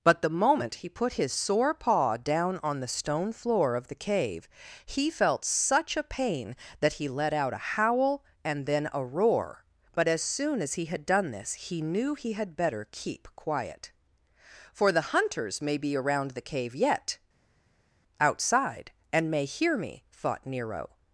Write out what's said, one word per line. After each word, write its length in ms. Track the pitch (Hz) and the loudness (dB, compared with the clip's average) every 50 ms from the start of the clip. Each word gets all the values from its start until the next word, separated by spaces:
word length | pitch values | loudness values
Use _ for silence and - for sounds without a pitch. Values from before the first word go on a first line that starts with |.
| _ | _
But 200 | 170 170 - - | 6 6 6 2
the 80 | 156 | 0
moment 440 | 160 170 202 247 302 262 - 117 - | 2 4 4 4 4 4 2 -4 -6
he 140 | - - 170 | -8 -10 -12
put 240 | _ - 233 247 - | _ -2 -2 -2 0
his 180 | - 151 131 | 0 -2 0
sore 420 | - - - - 196 220 254 294 320 | 0 -4 0 2 2 4 4 2 0
paw 440 | _ - 247 220 170 139 117 107 | _ 2 2 4 4 4 2 2
down 420 | 120 123 147 147 165 175 185 185 160 156 | 0 0 0 0 2 2 0 -2 -2 -2
on 160 | 151 143 139 | -2 -2 -2
the 80 | 127 | -4
stone 460 | 120 - - - 156 147 156 180 214 220 | -6 -6 -4 -2 -2 -2 0 -2 -2 -4
floor 420 | - - 233 233 202 156 127 120 | -4 -2 0 2 4 4 2 2
of 120 | 123 131 | -2 -4
the 80 | - 143 | -6 -14
cave, 540 | _ - 202 208 196 143 107 87 82 - - _ - - - - - - | _ -4 -2 0 0 0 0 -4 -8 -10 -16 _ -20 -20 -20 -20 -18 -14
he 260 | - - - - 208 | -6 -4 -2 -2 -2
felt 360 | 320 - 208 165 135 - - | 0 2 2 2 2 0 -2
such 520 | - - - - - 269 269 320 - - | -4 -2 0 2 2 2 2 2 0 -4
a 80 | 311 294 | -4 -4
pain 500 | _ - - 269 240 175 135 113 95 123 - - - - - | _ -4 -2 0 0 0 -2 -4 -8 -10 -12 -16 -20 -4 0
that 140 | - 151 - | 0 0 0
he 140 | - 151 139 | 0 -6 -4
let 240 | 123 135 151 151 | -2 -2 -2 0
out 200 | 151 151 139 127 | 2 2 0 0
a 220 | 110 101 - - - | -2 -4 -6 -4 0
howl 500 | - 214 226 240 254 262 269 285 277 _ - _ _ _ | 2 2 2 4 2 2 2 0 -4 _ -20 _ _ _
and 200 | 160 147 143 135 | -4 -4 -2 0
then 240 | 143 147 147 151 - | 0 0 0 0 -2
a 120 | - 143 131 | -4 -4 -4
roar. 600 | 123 131 165 208 233 185 117 90 78 - - _ _ _ _ _ _ | -4 0 2 4 4 4 4 0 -2 -8 -16 _ _ _ _ _ _
But 140 | _ 170 165 | _ 0 2
as 160 | 165 165 156 | 2 2 0
soon 400 | - - - - 285 302 294 226 | 0 -4 -2 -2 -2 0 0 0
as 120 | 156 143 - | -2 -2 -2
he 100 | 185 165 | -4 -4
had 200 | 147 180 151 147 | -4 -6 -6 0
done 280 | - 185 202 196 151 | 2 2 2 2 0
this 220 | 110 98 104 - - | -6 -8 -8 -8 -10
he 260 | - - - 180 165 | -10 -8 -6 -4 -4
knew 340 | 156 156 170 208 247 285 302 | -2 -2 -2 0 0 -2 -4
he 180 | - - 233 214 | -4 -4 -6 -4
had 200 | 208 214 180 151 | -4 -6 -6 -2
better 320 | - 175 160 120 107 107 _ | 0 0 0 0 -2 -8 _
keep 340 | - - - 139 131 - _ - _ | -12 -8 -8 -8 -8 -8 _ -20 _
quiet. 560 | - - 160 151 135 113 85 71 - - - _ _ _ _ _ _ _ _ _ _ - - - - - - | -10 -4 -2 -2 -2 -2 -6 -10 -14 -18 -20 _ _ _ _ _ _ _ _ _ _ -20 -20 -20 -20 -20 -20
"For 200 | _ - 208 196 | _ 4 4 6
the 240 | 175 165 151 - - | 6 4 2 4 2
hunters 480 | 339 427 403 - 160 117 98 - - | 2 2 2 -2 -4 -4 -6 -6 -4
may 160 | 151 147 147 143 | -2 -2 -2 0
be 180 | 143 147 143 | -2 -2 -2
around 360 | 135 127 143 143 143 139 139 | 0 2 2 2 2 0 -2
the 100 | 123 123 | -6 -8
cave 320 | - - 156 135 123 120 120 | -10 -4 -4 -2 -2 -4 0
yet, 420 | 143 233 294 - - - - - - _ _ _ _ _ _ _ _ _ _ _ _ _ _ _ _ _ _ _ _ | 0 2 2 2 0 -2 -8 -10 -10 _ _ _ _ _ _ _ _ _ _ _ _ _ _ _ _ _ _ _ _
outside, 720 | 147 143 120 - - - 233 262 277 175 - - - - _ _ _ _ | 4 4 4 2 0 2 2 2 2 0 -6 -8 -14 -18 _ _ _ _
and 200 | - 160 165 156 | 0 0 2 2
may 140 | 156 147 143 | 0 0 0
hear 300 | 139 - - 320 339 320 | -2 -2 0 0 0 2
me," 280 | 226 160 113 - - _ _ | 0 -4 -6 -10 -14 _ _
thought 340 | _ - - 139 120 - _ | _ -4 -2 -2 -2 -2 _
Nero. 520 | 135 135 127 117 110 101 80 - - _ _ _ _ | -8 -6 -6 -4 -4 -6 -6 -8 -10 _ _ _ _